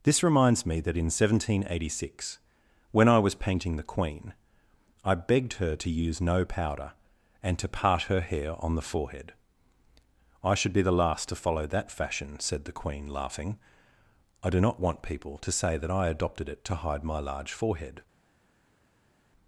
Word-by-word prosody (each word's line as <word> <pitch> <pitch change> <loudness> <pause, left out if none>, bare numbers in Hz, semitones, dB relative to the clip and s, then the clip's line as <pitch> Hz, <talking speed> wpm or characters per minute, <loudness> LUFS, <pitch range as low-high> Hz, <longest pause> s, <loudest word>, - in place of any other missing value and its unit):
This 150 +3 +6
reminds 130 -8 +6
me 80 -2 -1
that 85 +2 -2
in 80 -1 0
seventeen 105 +2 +3
eighty 80 -2 -3
six, - - -8 0.5
when 110 +1 +8
I 120 -1 +9
was 100 -2 +3
painting 90 -4 -2
the 75 +1 -8
Queen, 80 -7 -4 0.7
I 95 - +5
begged 115 +6 +2
her 85 -7 -1
to 85 - -4
use 80 0 -1
no 90 +1 +3
powder, 85 -5 -4 0.5
and 90 -2 -1
to - - -2
part - - +2
her 95 -2 +1
hair 80 -3 -4
on 80 0 0
the 80 - -4
forehead. - - -6 1.1
"I - - +4
should - - +2
be 100 - +4
the 90 -2 +4
last 80 -3 +2
to - - -5
follow 80 -2 -1
that 75 - -3
fashion," 70 +1 -5
said - - -2
the - - -11
Queen, 70 0 -8
laughing; 70 +9 -6 0.8
"I - - -2
do 90 -1 +3
not 110 -1 +3
want 85 -5 -1
people 70 +1 -9
to - - -5
say 80 - +2
that 80 +3 -4
I 95 -2 +2
adopted 80 -1 -3
it - - -11
to 95 - -3
hide 75 -2 -4
my 80 -1 -3
large 70 -1 -6
forehead." - - -4
85 Hz, 180 wpm, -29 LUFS, 80-95 Hz, 1.1 s, I